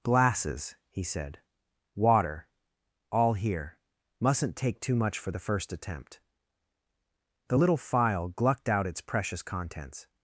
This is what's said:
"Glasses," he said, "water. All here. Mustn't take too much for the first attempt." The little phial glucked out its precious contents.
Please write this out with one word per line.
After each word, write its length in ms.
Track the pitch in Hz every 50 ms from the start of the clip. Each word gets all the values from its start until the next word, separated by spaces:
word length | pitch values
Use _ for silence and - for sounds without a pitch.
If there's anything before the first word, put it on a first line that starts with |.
| _
"Glasses," 720 | 120 120 127 127 127 113 - - 76 64 67 - - - _ _ _
he 140 | _ 98 90
said, 360 | - - 82 73 71 - - _ _ _ _ _ _ _ _ _ _ _
"water. 520 | 101 104 113 113 107 90 76 76 80 - _ _ _ _ _ _ _ _ _ _ _ _ _
All 220 | - 113 117 117 113
here. 460 | 95 101 110 92 82 73 76 _ _ _ _ _ _ _ _ _ _
Mustn't 340 | 113 131 139 - 151 107 -
take 240 | - - 127 104 _
too 160 | - - 127
much 240 | 117 110 107 - -
for 120 | - 98
the 80 | 85 92
first 340 | - - 104 98 - - -
attempt." 480 | 82 - - 85 69 64 _ - _ _ _ _ _ _ _ _ _ _ _ _ _ _ _ _ _ _ _ _ _ _ _ _ _ _ _
The 100 | 127
little 200 | 131 170 180 170
phial 540 | 143 - - - 123 120 113 104 87 85 90 90
glucked 320 | - 117 127 139 - _
out 200 | - 107 101 95
its 140 | 92 82 -
precious 420 | _ - - 110 95 - - 87 -
contents. 640 | - 101 90 87 85 - 78 73 67 - - - _ _ _